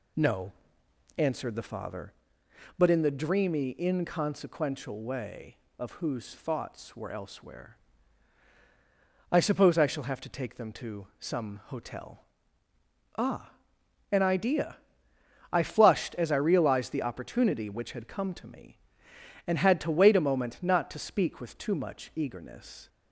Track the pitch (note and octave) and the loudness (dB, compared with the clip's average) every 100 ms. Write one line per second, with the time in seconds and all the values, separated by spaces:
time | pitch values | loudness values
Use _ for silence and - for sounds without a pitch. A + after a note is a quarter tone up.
0 | _ - D3+ G2 F#2+ - _ _ _ _ | _ 0 2 2 -6 -14 _ _ _ _
1 | _ - D3 A#2+ B2+ G#2+ - G2+ F#2+ F#2 | _ 0 0 0 -4 -6 -6 -8 -8 -8
2 | - _ _ _ _ - - - F3 E3+ | -12 _ _ _ _ -20 -20 2 4 6
3 | D3+ C#3 D3 G3+ F#3+ D#3 C3 - F3+ F#3 | 2 0 -2 0 0 0 -2 -2 -2 -2
4 | E3+ - D3+ C#3+ C3 - D3 C3+ C3+ G#2+ | -4 -4 -4 -4 -12 -4 -4 -4 -8 -8
5 | A2+ C3 A2 F2+ - _ _ - B2 - | -6 -6 -6 -10 -16 _ _ -10 -10 -4
6 | D#3+ B2+ - - - D#3 - - - - | -4 -4 -8 -12 -6 -4 -6 -12 -20 -12
7 | G#2+ G#2 G2 - - C2 - - _ _ | -8 -8 -10 -14 -16 -16 -18 -20 _ _
8 | _ _ _ _ _ _ _ _ _ _ | _ _ _ _ _ _ _ _ _ _
9 | _ _ _ F3+ F3+ E3 F#3+ D#3+ C#3+ - | _ _ _ 2 4 6 6 6 2 0
10 | B2 C3 B2+ - B2+ - A2+ - A#2 G#2 | -6 -6 -8 -8 -8 -6 -10 -8 -8 -8
11 | F#2+ _ - B2+ A2 G2+ - B2+ - - | -12 _ -6 -6 -6 -10 -10 -12 -10 -12
12 | - - _ _ _ _ _ _ _ _ | -12 -18 _ _ _ _ _ _ _ _
13 | _ - B3+ F3+ - _ _ _ _ _ | _ -4 -2 -2 -10 _ _ _ _ _
14 | _ G3 F#3+ F#3+ A3 C#4+ - - _ _ | _ 2 4 2 2 0 -2 -8 _ _
15 | _ _ _ _ - F3 E3 - G#3 C#3+ | _ _ _ _ -2 0 0 8 8 8
16 | - - D#3 C#3 D3+ F3+ D3+ C3 B2 C#3 | -2 -2 0 2 4 6 6 2 0 -2
17 | A#2+ - B2 - A#3 A2+ G#2+ G2+ A#2+ C3 | -4 -6 -4 2 2 2 -4 -6 -8 -10
18 | - - F#3+ F3 - - - - _ _ | -10 -6 -6 -6 -14 -16 -20 -20 _ _
19 | - - - - - D#3+ F#3+ F#3 E3+ D3+ | -20 -20 -20 -12 -4 2 4 4 0 6
20 | G3+ F#3+ D3 C3 B2 - F3 F#3 - - | 8 8 2 0 -2 -4 2 2 0 -10
21 | - - F3 - F#3+ - - F3 G2+ - | -6 0 0 -2 -14 -8 -4 -2 -4 -8
22 | - D#3+ C#3 F#2+ C#2+ A#1 - - - _ | -10 -6 -6 -6 -14 -16 -18 -20 -20 _
23 | _ | _